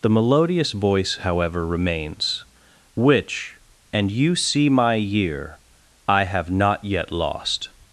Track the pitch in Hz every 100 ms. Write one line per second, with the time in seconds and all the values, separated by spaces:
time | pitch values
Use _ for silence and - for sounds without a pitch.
0 | 113 110 117 143 170 175 156 101 101 98
1 | 95 - 92 87 85 87 85 85 90 82
2 | 76 - - - - _ _ _ _ -
3 | 127 123 - - - - _ _ _ 107
4 | 101 107 156 175 - 143 147 131 117 110
5 | 104 104 92 71 71 - _ _ _ _
6 | - 98 95 95 85 95 101 104 101 95
7 | - 85 76 - - - - _ -